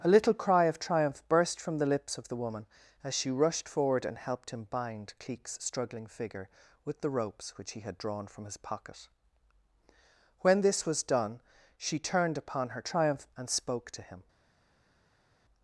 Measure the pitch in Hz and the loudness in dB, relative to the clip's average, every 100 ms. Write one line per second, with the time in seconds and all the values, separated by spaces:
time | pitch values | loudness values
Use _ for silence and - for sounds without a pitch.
0 | 170 208 226 214 - 180 165 160 - 165 | 8 8 8 2 4 6 6 2 0 2
1 | 147 - _ 165 175 - - 156 143 139 | 2 0 _ 4 4 -2 -4 0 2 2
2 | - - - 120 117 110 104 - - _ | -2 -12 -8 -6 -4 -6 -12 -20 -20 _
3 | 139 - 135 131 156 - - - 139 127 | -6 -4 -2 4 2 2 -4 0 2 2
4 | 90 113 - 127 - 123 107 127 120 107 | 0 -6 -6 -6 -6 -10 -6 -6 -6 -8
5 | 104 - - 120 - - - - 120 117 | -12 -14 -10 -10 -10 -8 -6 -4 -6 -6
6 | 110 - 110 101 95 _ - _ - 147 | -12 -8 -8 -8 -14 _ -20 _ -12 -6
7 | 151 131 107 - - - 98 113 104 90 | -2 -2 -2 -6 -16 -12 -12 -10 -10 -6
8 | 110 104 101 - 104 - - 107 - - | -6 -6 -8 -12 -14 -14 -8 -10 -10 -20
9 | - _ _ _ _ _ _ _ _ _ | -20 _ _ _ _ _ _ _ _ _
10 | _ _ _ _ 185 196 196 190 170 151 | _ _ _ _ 4 6 4 2 -2 -4
11 | - 127 104 120 _ _ _ _ - 151 | 0 0 0 -6 _ _ _ _ -4 -4
12 | - 185 170 143 - 143 127 120 - 175 | 0 0 2 -2 -4 -4 -4 -6 -4 2
13 | 156 139 - - 127 - - 120 - - | 2 0 -6 -12 -4 -4 -2 -4 -6 -16
14 | - 90 _ _ _ _ _ _ _ _ | -14 -18 _ _ _ _ _ _ _ _
15 | _ _ _ _ _ _ | _ _ _ _ _ _